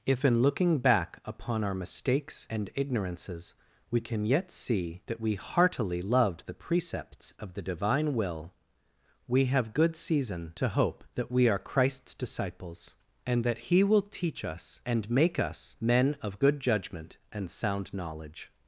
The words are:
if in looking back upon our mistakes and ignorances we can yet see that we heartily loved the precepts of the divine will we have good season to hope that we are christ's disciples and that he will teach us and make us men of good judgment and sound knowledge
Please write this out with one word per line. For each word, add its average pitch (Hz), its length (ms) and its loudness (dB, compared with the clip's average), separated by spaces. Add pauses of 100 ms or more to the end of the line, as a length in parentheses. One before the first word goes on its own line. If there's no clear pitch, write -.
if 135 200 2
in 120 160 6
looking 151 380 4
back 117 460 2
upon 110 380 -4
our 98 120 0
mistakes 123 760 -4
and 107 240 -4
ignorances 95 800 -4 (380)
we 120 100 2
can 107 240 -2
yet 143 260 0
see 90 560 -2
that 117 120 -6
we 110 160 0
heartily 98 680 0
loved 101 460 2
the 90 60 -8
precepts - 840 -4
of 92 160 -10
the 98 60 -4
divine 104 540 0
will 87 380 -2 (760)
we 131 180 4
have 123 280 0
good 165 240 2
season 101 580 -2
to 127 140 0
hope 101 340 0 (120)
that 120 160 -2
we 123 180 6
are 98 100 2
christ's - 540 0
disciples - 800 -6 (320)
and 120 160 2
that 117 240 -2
he 185 160 6
will 202 180 4
teach - 440 -6
us 85 400 -8
and 113 240 0
make 147 280 2
us - 440 -4
men 127 400 2
of 101 200 -4
good 143 220 4
judgment 92 560 -2 (160)
and 98 160 -4
sound 98 460 -2
knowledge 78 560 -8 (160)